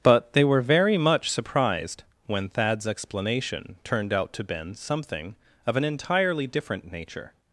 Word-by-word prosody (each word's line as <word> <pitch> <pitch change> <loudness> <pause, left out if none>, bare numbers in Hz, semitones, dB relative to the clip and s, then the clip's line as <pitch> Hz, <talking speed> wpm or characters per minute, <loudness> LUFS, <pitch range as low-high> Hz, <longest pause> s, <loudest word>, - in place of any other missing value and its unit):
But 120 -1 +6
they 145 - +7
were 140 -2 +5
very 180 - +5
much 160 -1 +3
surprised - - -1 0.2
when 100 -2 -3
Thad's 110 +1 -1
explanation 110 +4 -4
turned 105 -4 -2
out 95 -1 -1
to 115 - -6
been 85 +1 -7
something 115 - -6 0.3
of - - +1
an 135 - +2
entirely 150 +1 0
different 150 - -5
nature. 85 -2 -11
120 Hz, 150 wpm, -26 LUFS, 100-150 Hz, 0.3 s, they